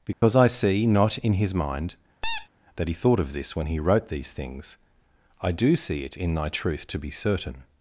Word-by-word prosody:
Because 115 +1 +2
I 130 -1 +9
see 115 -3 +2
not 105 -1 +4
in 110 -3 +1
his 100 -1 0
mind, 80 -1 -4 0.8
that 85 - -3
he 85 - -2
thought 120 +7 +3
of 70 -6 -3
this 70 -1 -4
when 80 -2 -4
he 80 0 -3
wrote 95 +8 +2
these 75 -3 -5
things, 65 +1 -8 0.6
I 90 - 0
do 120 - +3
see 75 - +1
it 70 0 -10
in 85 -2 -2
Thy 75 -1 -3
truth - - -3
to - - -4
be 70 0 -10
certain. 85 - -3
90 Hz, 205 wpm, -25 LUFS, 75-105 Hz, 0.8 s, I